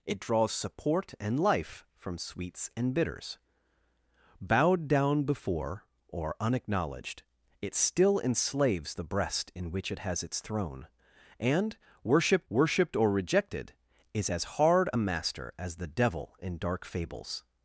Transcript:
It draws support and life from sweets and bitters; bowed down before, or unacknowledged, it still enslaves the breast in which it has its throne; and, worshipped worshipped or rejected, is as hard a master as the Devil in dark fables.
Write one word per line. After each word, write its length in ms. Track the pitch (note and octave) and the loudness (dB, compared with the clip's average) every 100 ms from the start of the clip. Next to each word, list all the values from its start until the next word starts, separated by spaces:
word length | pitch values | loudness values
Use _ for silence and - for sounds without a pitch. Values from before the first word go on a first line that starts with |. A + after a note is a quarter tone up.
It 140 | - G2+ | -6 -6
draws 320 | - A2+ A2 | 0 2 2
support 600 | - G2 - D3 E3+ - - | 0 -6 -4 0 0 -2 -8
and 200 | G#2 C3 | -2 2
life 460 | G3 B2+ D#2+ - _ | 2 2 -2 -12 _
from 220 | _ F#2+ F2 | _ -8 -8
sweets 520 | - - F2+ - - | -8 -8 -8 -8 -10
and 180 | - B2+ | -2 -2
bitters; 440 | C#3 G#2+ B1 - - _ _ _ _ _ _ _ _ _ _ | 0 -2 -4 -12 -16 _ _ _ _ _ _ _ _ _ _
bowed 480 | F2+ A2+ E3 F#3 D3 | 2 4 6 4 2
down 360 | C#3+ C#3 D3 | 2 4 2
before, 600 | C#3 C#3+ - E2 C#2 F2+ _ _ _ | 2 -2 0 -2 -2 -6 _ _ _
or 280 | E2+ D#2 - | -6 -4 -2
unacknowledged, 840 | A2 B2+ - G2+ D#2 B1+ - - _ _ _ _ | 0 0 0 -2 -2 -6 -10 -14 _ _ _ _
it 140 | G2 | -6
still 440 | - - - G3 G3+ | -2 0 4 4 4
enslaves 760 | B2+ A#2 - C#3 C#3 F2+ D2+ | 0 0 -2 2 2 2 -4
the 80 | - | -8
breast 480 | D#2+ G2 E2+ - - | -4 -2 0 -4 -6
in 160 | F2+ F2 | -6 -4
which 220 | F#2+ - | -4 -4
it 80 | F#2+ | -6
has 240 | F#2+ F2 | -4 -4
its 160 | - - | -4 -8
throne; 460 | - G#2+ F2 C2 - _ _ _ - _ | -4 -2 -2 -6 -16 _ _ _ -20 _
and, 380 | A#2+ D3+ G#3+ - _ _ | 0 2 0 -6 _ _
worshipped 460 | G#2 D3+ - F#3 _ | 4 4 6 2 _
worshipped 480 | G#2+ D#3 - A2 A2 | 2 2 4 2 4
or 140 | A2 | 4
rejected, 640 | G2 F2 F#3+ - D#2 A#1+ _ _ _ _ | 4 2 0 0 -8 -10 _ _ _ _
is 160 | A2 G2 | -4 -2
as 140 | - | -2
hard 440 | - - D#3 F3+ F#3 | -4 2 4 4 2
a 60 | A#2+ | 0
master 560 | G2+ E2+ - - A#1+ - | 0 -2 -4 -8 -12 -8
as 180 | F2+ E2 | -8 -6
the 120 | E2+ | -6
Devil 480 | D#2 A#2+ D#2+ B1+ _ | 0 0 0 -10 _
in 180 | F#2 E2 | -8 -4
dark 280 | F2 F2+ - | -4 -4 -6
fables. 580 | F#2 E2 B1 - - _ _ | -6 -6 -8 -10 -14 _ _